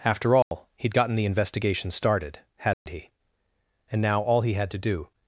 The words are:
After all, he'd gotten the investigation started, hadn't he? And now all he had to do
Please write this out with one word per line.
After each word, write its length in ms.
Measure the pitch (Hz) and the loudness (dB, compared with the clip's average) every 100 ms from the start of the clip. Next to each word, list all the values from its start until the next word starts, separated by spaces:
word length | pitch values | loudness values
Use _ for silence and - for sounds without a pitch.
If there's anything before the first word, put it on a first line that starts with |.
After 320 | 110 107 117 | 0 0 4
all, 320 | 131 - - _ _ | 4 4 -4 _ _
he'd 180 | 117 | 0
gotten 240 | 123 120 113 | 0 2 0
the 80 | |
investigation 640 | 101 95 101 - 104 95 92 | 0 0 -2 -2 -2 -2 -4
started, 480 | - 113 104 73 - _ _ | -2 0 0 -4 -14 _ _
hadn't 340 | 113 98 - | -4 -2 -6
he? 200 | 82 - _ _ _ _ _ _ _ _ | -14 -16 _ _ _ _ _ _ _ _
And 100 | 110 | -2
now 200 | 107 104 | 0 0
all 200 | 104 120 | 2 0
he 120 | 117 | 2
had 180 | 101 98 | -2 -4
to 80 | 101 | -4
do 300 | 110 90 71 _ | -2 -4 -6 _